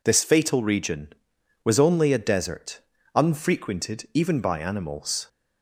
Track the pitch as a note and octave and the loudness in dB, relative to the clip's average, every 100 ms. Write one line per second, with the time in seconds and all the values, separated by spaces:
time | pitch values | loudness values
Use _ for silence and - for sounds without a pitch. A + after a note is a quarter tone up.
0 | - A2 - D#3+ - C3+ G#2+ G2+ E2 D#2 | 2 2 4 2 4 -2 0 -2 -2 -8
1 | D2+ - _ _ _ _ A2+ A2 D#3 E3+ | -10 -20 _ _ _ _ 0 4 4 4
2 | D3+ B2+ G2+ G2 F2 - - - _ _ | 2 2 0 -2 -2 -12 -14 -20 _ _
3 | _ B2 D#3+ D3 - D#3 - F2+ - A2 | _ 0 2 0 -2 -2 -4 -6 -6 -10
4 | - D3 E3+ D3+ G2 D#2+ E2 G#2 D#2+ D2 | -4 -2 0 -2 -2 -2 -4 -6 -6 -8
5 | - - - _ _ _ | -8 -8 -10 _ _ _